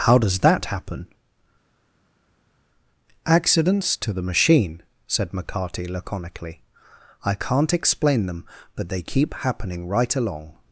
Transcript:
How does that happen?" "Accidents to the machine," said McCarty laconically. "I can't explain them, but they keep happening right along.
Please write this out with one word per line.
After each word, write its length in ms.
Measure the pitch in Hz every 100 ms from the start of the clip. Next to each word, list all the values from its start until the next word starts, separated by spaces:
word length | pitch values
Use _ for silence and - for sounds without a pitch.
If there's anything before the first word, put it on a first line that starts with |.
How 120 | - 123
does 220 | 107 92
that 260 | 151 180
happen?" 400 | - 95 - 78 92 _ _ _ _ _ _ _ _ _ _ _ _ _ _ _ _ _ _ _ _ _
"Accidents 720 | - 170 - 165 160 202 - -
to 140 | -
the 160 | 92 90
machine," 540 | 87 - 160 92 80 _ _ -
said 240 | - 95
McCarty 580 | 95 - 101 90 - 87
laconically. 720 | 90 - 98 87 - 82 80 _ _ - - - _
"I 140 | 101 101
can't 360 | - 131 151
explain 540 | 175 - - 147 131 95
them, 200 | 85 - - -
but 140 | - 90
they 140 | 95
keep 340 | 85 131 156
happening 520 | - 135 - 92 87 87
right 300 | 104 123 139
along. 380 | 113 78 78 76 _